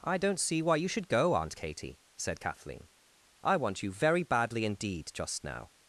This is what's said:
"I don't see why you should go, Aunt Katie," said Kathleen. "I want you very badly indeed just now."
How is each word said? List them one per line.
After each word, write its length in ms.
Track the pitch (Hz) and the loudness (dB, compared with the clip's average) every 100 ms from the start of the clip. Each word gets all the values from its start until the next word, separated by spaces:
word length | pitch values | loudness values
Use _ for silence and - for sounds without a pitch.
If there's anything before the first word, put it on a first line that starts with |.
"I 140 | - 180 | 0 2
don't 220 | 196 185 | 2 2
see 220 | - 160 | 0 2
why 140 | 160 156 | 4 2
you 100 | 180 | 2
should 240 | - 175 | -2 2
go, 240 | 117 175 | 2 4
Aunt 240 | 107 80 - | 2 0 -6
Katie," 420 | 80 78 67 64 _ - | -8 -8 -10 -14 _ -6
said 240 | - 82 | -6 -4
Kathleen. 520 | - 78 73 64 - _ _ _ _ _ | -6 -6 -12 -14 -16 _ _ _ _ _
"I 140 | - | 0
want 260 | 190 113 95 | 2 0 -2
you 120 | 101 | -4
very 300 | 95 151 175 | 2 2 4
badly 420 | 170 120 117 117 | 2 2 2 0
indeed 440 | 110 101 104 85 76 | 0 0 -4 -4 -8
just 320 | - 78 - | -8 -6 -6
now." 260 | 73 60 55 _ | -8 -10 -12 _